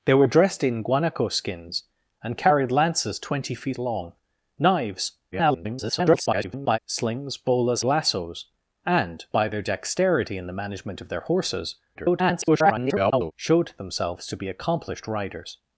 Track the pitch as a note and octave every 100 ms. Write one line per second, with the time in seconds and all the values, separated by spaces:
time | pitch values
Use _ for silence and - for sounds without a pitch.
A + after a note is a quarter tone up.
0 | - C3+ C3+ D#3 F#3 - C3+ A2+ G#2+ C3+
1 | E3 - A2 - - F2 E2+ - _ _
2 | _ _ A2+ A#2 F#3 D3 B2+ C3 E3 E3
3 | A2 - - C#3+ - B2 C3+ B2 B2 G#2+
4 | E2+ _ _ _ _ - D#3+ F3+ A2+ F#2
5 | - _ _ F#2 C#3+ B2+ F#2 C3 A2 -
6 | C#3 E3 - G2 F#2 C3 C3+ A2 - -
7 | A#2+ A#2+ C#3+ - - B2 A#2+ A#2+ A#2+ D3+
8 | - G2 E2+ E2+ - _ _ _ - F3
9 | F2 E2+ - A2 G#2+ G#2 G2 F#2+ - -
10 | F#3 D3+ - F#2+ F2+ F#2 G2+ G2 G#2+ F2+
11 | - F2 - F3+ - F#2 F2 - _ -
12 | F3 F3 F#3 F3+ - D#3 D#3 A2+ B2+ -
13 | G2 - E2 - - E3 E3+ - F#2+ -
14 | F2+ F2+ - G2+ F#2+ F#2 - E3 - F2
15 | - G#2+ G2 E2+ - - _